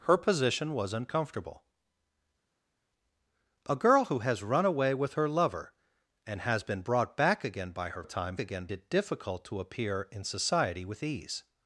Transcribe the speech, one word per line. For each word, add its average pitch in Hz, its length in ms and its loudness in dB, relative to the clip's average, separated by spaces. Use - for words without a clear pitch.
Her 180 120 8
position 156 560 2
was 101 220 -2
uncomfortable. 123 680 -4
A 139 100 2
girl 254 280 6
who 131 160 0
has 110 220 0
run 135 220 2
away 135 300 2
with 135 180 -2
her 151 160 2
lover 147 460 0
and 101 160 -6
has 113 220 0
been 98 180 -4
brought 120 340 0
back 165 300 2
again 92 280 -6
by 87 180 -6
her 87 120 -10
a - 100 -16
time 90 280 -4
again 92 320 -6
it 95 180 -10
difficult 151 560 -2
to 101 140 -6
appear 98 520 -4
in 98 120 -10
society 98 600 -2
with 101 200 -8
ease. 147 400 -6